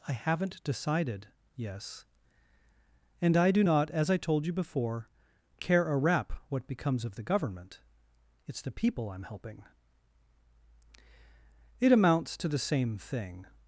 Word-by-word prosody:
'I 145 - -2
haven't 165 - -2
decided 140 - -2 0.3
yes. 105 -6 -10 1.2
And 170 -1 +5
I 175 +2 +6
do 205 +2 +5
not, 155 -5 +4
as 155 0 0
I 190 - +4
told 155 -3 -1
you 180 - -1
before, 125 -11 -4 0.5
care 175 -2 +3
a 145 - +1
rap 165 +5 +2 0.2
what 130 -3 -5
becomes 130 -2 -3
of 100 -4 -8
the 115 - -8
government. 100 - -3 0.7
It's - - -8
the - - -7
people 170 - -2
I'm 95 0 -11
helping.' 105 +1 -14 2.2
'It 260 0 +7
amounts 175 -8 +5
to 170 - -3
the 145 -1 -1
same 120 -3 -1
thing. 95 -5 -8
145 Hz, 140 wpm, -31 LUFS, 115-170 Hz, 2.2 s, It